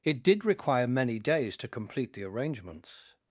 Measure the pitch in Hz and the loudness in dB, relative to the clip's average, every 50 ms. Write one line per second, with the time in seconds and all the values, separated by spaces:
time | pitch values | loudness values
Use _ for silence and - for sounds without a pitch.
0 | _ 160 151 120 - 185 202 208 - 220 - - - 151 135 123 123 120 127 131 | _ -2 -4 4 6 6 6 6 4 0 0 2 2 2 2 4 2 2 2 2
1 | 131 120 113 110 104 143 156 156 127 104 - - - - - 113 107 - - 139 | 2 0 -2 -2 0 0 2 2 0 -2 -4 -8 -10 -8 -8 -8 -10 -6 -4 -6
2 | 127 - - 104 98 95 98 117 135 156 147 107 90 87 80 80 - - - - | -6 -6 -6 -10 -10 -8 -6 -4 -4 -4 -6 -8 -10 -14 -16 -16 -18 -20 -20 -20
3 | - - _ _ _ _ | -20 -20 _ _ _ _